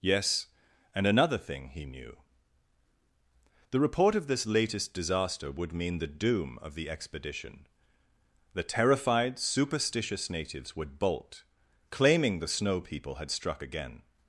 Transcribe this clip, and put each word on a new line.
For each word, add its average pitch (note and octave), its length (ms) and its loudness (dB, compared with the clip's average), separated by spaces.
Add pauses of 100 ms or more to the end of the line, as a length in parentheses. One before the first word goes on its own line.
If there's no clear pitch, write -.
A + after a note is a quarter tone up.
Yes, G2 460 2 (480)
and G2 100 2
another B2 320 6
thing C2+ 320 -8
he D2 160 -10
knew. B1+ 320 -14 (1500)
The C3 100 2
report F3 360 4
of E3+ 120 0
this C3+ 180 0
latest G#2+ 480 2
disaster F2+ 580 -2
would D#2+ 200 -4
mean F2 280 -2
the D#2+ 80 -2
doom D2+ 540 -2
of D2+ 140 -12
the D#2+ 140 -6
expedition. - 800 -10 (840)
The F2+ 100 -2
terrified, B2+ 760 2
superstitious C3+ 880 -2
natives D#2 460 -8
would D2 240 -8
bolt, - 440 -2 (460)
claiming C3+ 500 4
the D#2 80 -4
"snow G2 340 0
people" C#2 340 -8
had C#2+ 160 -8
struck - 320 -4
again. C2 400 -8 (260)